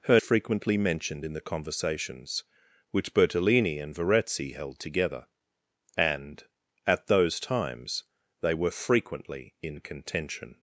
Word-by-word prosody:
Her 120 -4 +9
frequently 110 -2 +3
mentioned 80 -6 -1
in 80 -1 -6
the 80 - -6
conversations, 75 -4 -4 0.5
which - - -2
Bertolini 100 -3 +5
and 75 +1 -9
Verezzi 85 - +2
held 65 +1 -10
together, - - -2 0.7
and, 75 -2 +1 0.4
at - - +3
those 85 -2 +4
times, 60 0 -3 0.4
they - - +2
were 85 +1 0
frequently 65 -2 -1
in 75 -3 -8
contention. - - -7
80 Hz, 115 wpm, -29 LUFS, 75-100 Hz, 0.7 s, Her